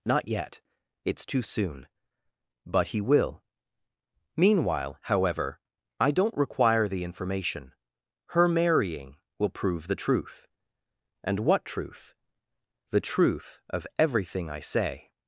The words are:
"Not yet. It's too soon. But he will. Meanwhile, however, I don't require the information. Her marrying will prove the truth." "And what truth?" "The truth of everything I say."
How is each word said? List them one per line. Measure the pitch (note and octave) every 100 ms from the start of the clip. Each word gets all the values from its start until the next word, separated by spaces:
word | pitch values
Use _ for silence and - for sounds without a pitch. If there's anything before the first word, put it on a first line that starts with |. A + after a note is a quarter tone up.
"Not | A2 C3+ G#2
yet. | A2 D2+ - _ _ _ _
It's | G2 -
too | - C3
soon. | A#2 - F#2 C#2 - _ _ _ _ _ _ _
But | - F#2 F2
he | G#2+
will. | G#2 C#3+ D2+ D#2 _ _ _ _ _ _ _ _ _ -
Meanwhile, | F#3+ G#3 G2+ D2+ C#2 C#2+
however, | - G2+ F#2 D#2+ C#2 - _ _ _ _
I | C3
don't | D3 G#3+ -
require | C#3 - A#2 A2+ G#2
the | F#2
information. | F2 E2+ F#2 G2 F#2 D#2 C2+ _ _ _ _ _ _
Her | E3+ F3
marrying | E3 E3+ D#3+ F#2+ D2+ C2+ C#2+ _ _
will | G2+
prove | - G2 E2+ E2
the | G2
truth." | - A2+ - - _ _ _ _ _ _ _ _
"And | - G2+
what | A#2+ F#3+
truth?" | - - D#2 - - _ _ _ _ _ _ _ _
"The | G#2
truth | - - D#3 D#2 - - -
of | F2+ - -
everything | D#3 A#2+ F2+ F#2 E2
I | D2+
say." | - A#2 F2+ C#2 _ _